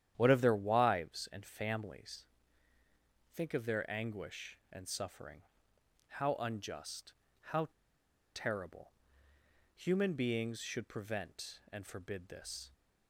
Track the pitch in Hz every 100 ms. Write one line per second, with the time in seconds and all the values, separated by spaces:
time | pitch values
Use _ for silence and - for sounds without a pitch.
0 | _ - 120 131 123 104 101 113 120 92
1 | 80 - - 95 107 - 107 110 104 67
2 | - - - _ _ _ _ _ _ _
3 | _ _ _ - 165 143 117 110 - 107
4 | 113 104 80 - - - _ 98 95 -
5 | 95 - 71 76 _ _ _ _ _ _
6 | _ - 139 - 120 110 101 78 - -
7 | - _ _ _ - 156 160 _ _ _
8 | _ _ _ - 120 104 87 - - _
9 | _ - - _ _ _ _ - - 190
10 | 196 139 123 117 113 113 - - 107 117
11 | 104 107 82 - - - - 107 98 98
12 | 90 98 87 - - - - _ _ _